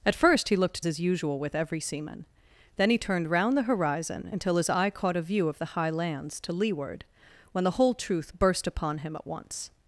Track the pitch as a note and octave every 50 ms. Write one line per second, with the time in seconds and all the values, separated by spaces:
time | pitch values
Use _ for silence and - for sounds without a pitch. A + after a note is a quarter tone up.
0 | - G#3 G3+ - D#4 F4 E4 A#3+ - - G#3+ F#3 F#3 F3 - - - E3+ D#3 D3
1 | E3+ F3+ F#3 E3 - D3+ C#3+ C3+ D3 C#3+ - D#3 D#3+ D3+ E3 D#3+ - - - C#3+
2 | D3+ D#3 - - D#3 _ _ _ _ _ _ _ - _ _ - G3 G#3+ A#3+ A3
3 | - - F#3+ F3 E3 D#3 F3 E3+ G3 A#3+ C4+ C#4+ A#3+ A3+ B3+ F#3+ E3 D3 C#3+ E3
4 | E3 - - E2+ - - G#3 F#3 - F#3 F3 F3 E3 - - F3+ F#3 G3+ - -
5 | - F#3 E3+ F3 D#3+ E3 G#3 G#3 E3+ D#3 D3 - C#3+ - - E3+ D#3+ D#3+ D#3+ D#3+
6 | E3+ E3+ D3+ C3+ D3+ D3+ - - - - E3+ F3 G#3 A3+ F#3+ C#3+ C#3 - - -
7 | - _ _ _ - - - - - _ _ F#3 F3+ F3+ F3 - B3+ B3+ A#3+ -
8 | - - G3 E3 D3+ - - - G3 F#3+ F3+ - - F3+ - - E3+ D3+ D3 D3
9 | C#3+ D#3 D#3 - - E3 D#3+ D#3+ - - - - - - _ _ _